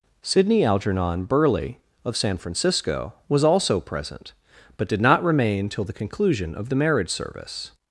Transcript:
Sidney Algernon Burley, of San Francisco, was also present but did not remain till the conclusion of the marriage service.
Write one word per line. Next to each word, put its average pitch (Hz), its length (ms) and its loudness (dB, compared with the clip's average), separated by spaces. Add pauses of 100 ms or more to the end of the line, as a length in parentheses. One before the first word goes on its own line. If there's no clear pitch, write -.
(200)
Sidney 196 420 4
Algernon 92 600 0
Burley, 123 540 0 (240)
of 120 140 -6
San 95 200 -2
Francisco, 87 760 -4 (160)
was 143 140 2
also 156 360 4
present - 540 -10 (480)
but 104 60 -2
did 104 120 0
not 131 240 6
remain 110 460 2
till 107 140 -6
the 98 100 -6
conclusion 107 640 -2
of 113 140 -8
the 135 60 -2
marriage 139 360 0
service. - 600 -10 (200)